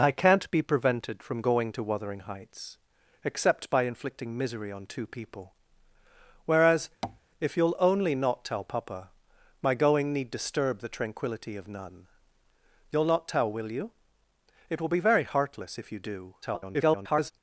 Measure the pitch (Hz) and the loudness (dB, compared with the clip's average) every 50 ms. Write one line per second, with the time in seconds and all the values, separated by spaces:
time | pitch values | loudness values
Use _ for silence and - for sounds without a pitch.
0 | 143 143 139 - - 185 190 196 - - - 160 151 - 147 135 - 131 123 120 | 2 2 2 4 6 6 6 6 4 0 0 0 2 2 0 4 4 2 2 2
1 | - - 107 - - - 131 117 110 127 120 120 117 113 104 - 110 104 107 101 | -4 -8 -10 -12 -8 -8 -6 0 2 2 2 2 0 -2 -4 -6 -2 -2 -2 -2
2 | 107 101 101 98 87 98 98 98 95 _ _ - - - - _ _ _ _ _ | -2 -6 -8 -8 -10 -10 -10 -12 -12 _ _ -18 -18 -18 -18 _ _ _ _ _
3 | _ _ _ _ _ 151 - - - 190 160 - - - - 131 123 123 117 - | _ _ _ _ _ -6 -4 2 2 2 2 2 -2 2 2 2 2 2 -4 -6
4 | - 135 _ - 120 117 117 120 131 120 120 110 104 101 101 98 98 - - - | -10 -10 _ -8 -8 -8 -4 -4 -4 -4 -4 -6 -8 -8 -8 -10 -12 -10 -8 -8
5 | 113 - - 123 113 _ - 104 92 95 _ _ _ _ _ _ _ _ _ _ | -8 -8 -10 -12 -12 _ -14 -16 -16 -16 _ _ _ _ _ _ _ _ _ _
6 | _ _ _ - - - - _ _ - 160 160 165 165 165 160 - - _ _ | _ _ _ -20 -20 -20 -20 _ _ 2 4 6 8 6 6 4 0 -8 _ _
7 | - - - _ _ _ _ _ 156 143 - 170 165 170 175 - 180 180 196 202 | -6 -6 -6 _ _ _ _ _ -4 -2 2 2 2 2 4 4 4 4 4 4
8 | 196 170 143 131 135 127 123 - _ - 123 101 98 - - 120 - - 98 92 | 0 0 0 2 2 0 0 -2 _ -6 -6 -6 -6 -4 -6 -6 -6 -6 -12 -12
9 | 92 - _ _ _ _ _ _ _ _ _ _ - 135 131 120 151 147 147 147 | -12 -16 _ _ _ _ _ _ _ _ _ _ 0 0 2 4 4 4 6 4
10 | 143 143 143 139 131 117 - 113 - - - 147 139 135 120 98 120 113 - - | 2 0 -2 -4 -4 -4 -8 -8 -8 -4 -2 0 0 0 -2 -4 -8 -12 -6 -6
11 | 120 110 107 - - 123 113 107 - 117 104 101 90 104 101 98 95 87 90 87 | -6 -6 -4 -6 -6 -6 -6 -6 -8 -10 -10 -10 -10 -10 -12 -12 -12 -14 -16 -18
12 | 90 _ _ _ _ _ _ _ _ _ _ _ _ _ _ _ _ _ - 151 | -20 _ _ _ _ _ _ _ _ _ _ _ _ _ _ _ _ _ -2 0
13 | 156 160 165 165 - - - 147 120 107 104 113 110 110 110 131 190 233 _ _ | 2 2 0 0 -2 -2 0 0 0 0 -2 -6 -6 -6 -6 -6 -8 -8 _ _
14 | _ _ _ _ _ _ _ _ _ _ _ _ _ _ 170 151 160 156 170 180 | _ _ _ _ _ _ _ _ _ _ _ _ _ _ -4 -4 -2 0 0 2
15 | 165 214 233 185 131 - - 139 143 - - - 95 - - - 110 - 110 101 | 4 4 4 4 2 2 0 0 0 0 -4 -12 -12 -10 -10 -12 -10 -10 -10 -8
16 | 92 107 104 95 92 92 - _ - - 107 - - 95 98 147 160 156 160 98 | -8 -8 -8 -8 -10 -14 -18 _ -6 -6 -6 -6 -6 -4 -2 2 4 4 2 2
17 | 101 - 151 151 147 - _ _ | 0 0 0 0 0 -2 _ _